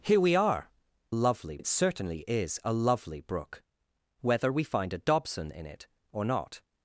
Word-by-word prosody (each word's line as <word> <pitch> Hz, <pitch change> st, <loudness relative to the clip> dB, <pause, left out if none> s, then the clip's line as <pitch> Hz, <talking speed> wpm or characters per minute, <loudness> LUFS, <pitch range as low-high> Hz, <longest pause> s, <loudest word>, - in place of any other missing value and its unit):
Here 210 Hz, 0 st, +6 dB
we 180 Hz, -1 st, +6 dB
are, 200 Hz, +2 st, +2 dB, 0.4 s
lovely 115 Hz, -10 st, 0 dB
it -, -, -7 dB
certainly 95 Hz, -, +1 dB
is 110 Hz, -9 st, -1 dB
a 115 Hz, -, 0 dB
lovely 115 Hz, -10 st, +1 dB
brook, -, -, -8 dB, 0.6 s
whether 120 Hz, +2 st, +2 dB
we 155 Hz, +3 st, +1 dB
find 95 Hz, -9 st, -2 dB
a 95 Hz, -, -4 dB
dobson 85 Hz, -, 0 dB
in 80 Hz, -1 st, -12 dB
it 75 Hz, -, -15 dB, 0.3 s
or 105 Hz, -, -3 dB
not. 130 Hz, +4 st, -3 dB
115 Hz, 165 wpm, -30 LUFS, 85-135 Hz, 0.6 s, Here